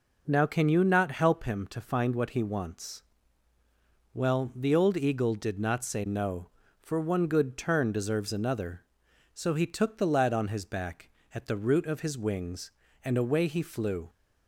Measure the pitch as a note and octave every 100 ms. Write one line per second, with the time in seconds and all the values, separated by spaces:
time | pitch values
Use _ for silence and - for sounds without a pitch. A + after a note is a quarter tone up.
0 | _ _ - C#3+ D3 - D#3 E3 F#3+ F#3
1 | F3 - E3 E3 - G2+ G2 B2 - B2+
2 | A#2+ A#2+ A#2 B2+ G#2+ G2+ E2 F2+ - -
3 | _ _ _ _ _ _ _ _ _ _
4 | _ - C3 C3 B2+ B2+ C3+ D#3 G3 F3
5 | C#3 C3 A#2+ G#2+ A2+ F#2+ A2 A#2+ - A2
6 | G2+ G2+ G2+ F2 F2+ _ _ _ - D#3+
7 | D#3+ F3+ E3+ D#3 C3+ B2+ - E3 A#2 G#2
8 | G2+ A2 G2+ G#2+ A#2 A#2+ F2 F2 _ _
9 | _ _ _ - F3+ D#3 E3+ - A3 -
10 | F#3 D3 B2+ A2+ G#2 G#2+ F#2 G2 F2+ -
11 | - _ _ A2+ - G#2+ A2 D#3 D#3+ D#3
12 | D#3+ C3+ G#2+ G2 F2 F2+ - _ _ _
13 | C3+ B2 A#2+ D3+ E3+ D#3+ D3+ - G#2+ F2+
14 | E2 _ _ _